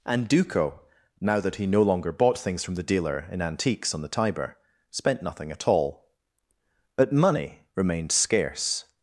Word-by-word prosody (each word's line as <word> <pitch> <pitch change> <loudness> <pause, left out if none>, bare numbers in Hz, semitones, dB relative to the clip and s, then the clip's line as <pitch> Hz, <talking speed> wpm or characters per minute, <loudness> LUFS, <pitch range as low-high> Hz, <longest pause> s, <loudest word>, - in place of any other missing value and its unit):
And 120 -1 -1
Duco, 175 - +2 0.4
now 105 0 +1
that 95 -2 -3
he 100 -2 -4
no 105 +2 +5
longer 90 -4 +1
bought 125 +6 +3
things 95 -8 -4
from 90 - -5
the 90 - -5
dealer 95 -4 -1
in 90 - -5
antiques 80 -3 -1
on 80 - -7
the 75 - -9
Tiber, - - -2 0.3
spent - - -1
nothing 75 +1 -8
at - - -9
all. 70 - +2 0.9
But 130 +2 +4
money 150 - +2 0.2
remained 85 -4 -1
scarce. - - +2
95 Hz, 165 wpm, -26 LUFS, 85-120 Hz, 0.9 s, no